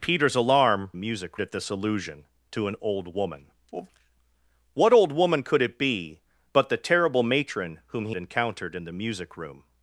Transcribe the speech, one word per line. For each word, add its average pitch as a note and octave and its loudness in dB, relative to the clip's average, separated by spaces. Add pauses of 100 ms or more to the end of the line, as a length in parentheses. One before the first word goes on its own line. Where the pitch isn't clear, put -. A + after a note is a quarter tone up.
Peter's D3 0
alarm A#2 4
music F#2 -8
at F#2+ -4
this F#2+ -6
allusion G2 -4 (260)
to A2 -4
an G2+ -6
old G2 -6
woman; E2 -6 (1300)
what G#3 4
old G3+ 6
woman D#3+ 2
could C3+ 2
it - -2
be F#2 -4 (320)
but C3+ 4
the A#2+ 0
terrible E3 2
matron A#2 -2
whom A2 -6
he A2 -6
encountered F#2 -4
in F2 -10
the E2+ -12
music F#2+ -8
room C#2+ -14 (180)